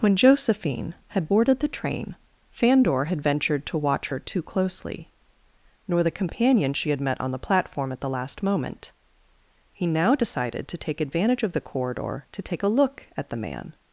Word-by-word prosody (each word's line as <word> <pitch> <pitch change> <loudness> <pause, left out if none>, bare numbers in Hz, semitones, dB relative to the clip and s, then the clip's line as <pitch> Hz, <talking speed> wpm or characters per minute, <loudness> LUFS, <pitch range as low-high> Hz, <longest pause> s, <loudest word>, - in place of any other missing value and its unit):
When 205 -3 +5
Josephine 215 - +4
had 185 -6 -2
boarded 230 +7 +4
the 295 - +1
train, - - -5 0.4
Fandor 235 - +4
had 165 -1 -2
ventured 145 0 +1
to - - -2
watch 145 -2 0
her 130 - -3
too 180 - -4
closely, 185 +2 -4 0.8
nor 175 -1 +3
the 165 - +2
companion 195 - +2
she 150 - 0
had 140 -2 0
met 135 -2 -1
on 130 0 -3
the 130 - -4
platform 145 -5 0
at 130 - -10
the 135 - -2
last 130 +8 -5
moment. 195 0 -2 0.8
He 180 - -3
now 165 - +4
decided 125 - -2
to 175 - -4
take 155 -1 -5
advantage 205 - +1
of 200 -5 0
the - - -2
corridor 130 +1 -5
to 200 - -8
take 180 -1 -6
a - - +3
look 270 +5 +2
at - - -6
the - - -5
man. - - -8
170 Hz, 185 wpm, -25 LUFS, 140-215 Hz, 0.8 s, When